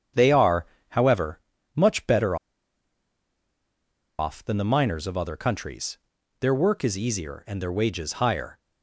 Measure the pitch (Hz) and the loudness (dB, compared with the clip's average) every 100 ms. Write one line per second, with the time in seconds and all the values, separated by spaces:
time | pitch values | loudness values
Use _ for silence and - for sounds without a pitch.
0 | _ 117 127 143 101 85 - _ _ - | _ 4 6 6 4 2 -2 _ _ 2
1 | 131 104 78 80 _ _ _ 143 208 - | 4 2 0 -8 _ _ _ 2 2 2
2 | - 110 104 85 _ _ _ _ _ _ | 0 2 2 -2 _ _ _ _ _ _
3 | _ _ _ _ _ _ _ _ _ _ | _ _ _ _ _ _ _ _ _ _
4 | _ - 78 - - 104 101 139 127 80 | _ -6 -6 -6 -6 -2 0 0 0 -2
5 | 90 90 85 76 131 101 76 64 - - | -6 -6 -6 -4 -4 -4 -8 -10 -12 -12
6 | _ _ _ _ 127 135 185 214 120 95 | _ _ _ _ 0 2 0 0 -2 -2
7 | 120 101 76 71 - 98 90 92 113 87 | -4 -4 -8 -12 -8 -6 -4 -2 -2 -2
8 | 76 - 123 82 58 - _ _ | -8 -2 -2 -2 -8 -16 _ _